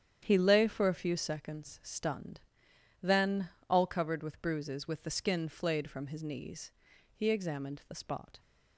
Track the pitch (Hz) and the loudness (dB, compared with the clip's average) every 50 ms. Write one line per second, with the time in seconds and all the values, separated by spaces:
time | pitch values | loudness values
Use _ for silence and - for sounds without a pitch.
0 | _ _ _ _ - - 208 185 180 196 202 208 220 214 - - 208 190 175 - | _ _ _ _ 2 4 4 6 8 8 8 8 6 4 2 2 2 2 2 2
1 | - 175 175 165 - - 151 156 - - 151 151 147 - - - - - - - | 0 -2 0 0 -2 -4 -6 -6 -6 -10 -10 -10 -12 -14 -20 -18 -16 -12 -12 -4
2 | - 160 135 - - - - - - _ _ _ _ _ _ _ _ _ _ _ | -4 -4 -4 -4 -10 -14 -14 -16 -20 _ _ _ _ _ _ _ _ _ _ _
3 | - 175 196 196 196 196 196 202 190 170 - _ _ _ 185 180 180 180 - 180 | 2 2 4 4 4 2 0 -2 -2 -6 -10 _ _ _ 4 4 4 4 0 -2
4 | 165 156 165 151 156 156 - - - 170 160 151 147 151 135 143 - - 160 - | 0 0 -2 -4 -4 -8 -8 -4 -4 -2 -2 -2 -4 -6 -6 -6 -4 -6 -8 -6
5 | - 160 - - - 208 185 170 160 156 - - - 170 160 151 143 135 - 135 | -6 -6 -6 -2 0 0 0 0 -2 -6 -6 -4 -2 0 0 0 -2 -6 -8 -8
6 | 143 135 156 156 160 151 143 120 - - - - - - _ _ _ _ - _ | -8 -8 -8 -8 -6 -6 -6 -8 -8 -10 -12 -12 -16 -18 _ _ _ _ -20 _
7 | _ _ _ _ 214 220 220 208 185 170 147 139 139 139 143 - - _ 170 - | _ _ _ _ 0 0 0 0 -2 -4 -4 -4 -6 -6 -8 -10 -12 _ -14 -14
8 | - - 143 - - - - - _ _ _ _ _ _ _ | -8 -8 -8 -8 -8 -14 -20 -20 _ _ _ _ _ _ _